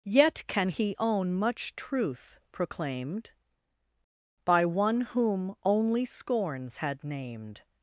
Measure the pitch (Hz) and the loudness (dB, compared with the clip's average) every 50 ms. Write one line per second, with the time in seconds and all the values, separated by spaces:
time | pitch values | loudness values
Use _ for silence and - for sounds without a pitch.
0 | _ 202 202 262 294 320 - - - - - 208 185 190 160 - 220 208 - - | _ 6 6 6 6 6 4 -2 -10 -2 0 0 0 2 0 0 0 0 0 0
1 | 226 226 220 196 185 180 185 190 202 233 247 - - - _ - - - 277 262 | 0 2 2 2 0 0 -2 0 0 -2 -2 -2 -8 -10 _ -12 -8 -4 -2 0
2 | 226 151 127 - - - - - _ _ - - 131 - - - 165 139 131 127 | 0 0 -2 -6 -12 -20 -20 -20 _ _ -6 -6 -4 -4 -2 -4 -4 -4 -2 -4
3 | 127 139 180 220 - - _ _ _ _ _ _ _ _ _ _ _ _ _ _ | -4 -6 -6 -8 -10 -12 _ _ _ _ _ _ _ _ _ _ _ _ _ _
4 | _ _ _ _ _ _ _ _ _ 175 175 175 175 175 170 190 202 214 226 240 | _ _ _ _ _ _ _ _ _ 4 4 4 4 2 2 2 2 2 2 0
5 | 247 - - 247 240 220 202 190 185 190 - _ _ 196 208 214 220 226 226 240 | -2 0 0 0 2 2 2 0 -2 -6 -8 _ _ 2 2 4 2 2 2 0
6 | 254 - - - - - 254 226 202 165 139 131 127 123 - - 160 147 139 139 | -2 -4 -6 -12 -4 -2 -2 0 0 -2 -4 -6 -8 -10 -8 -4 -4 -4 -4 -4
7 | - 147 147 139 131 123 117 110 110 107 104 - _ _ _ _ | -6 -6 -6 -6 -6 -8 -8 -10 -10 -12 -14 -16 _ _ _ _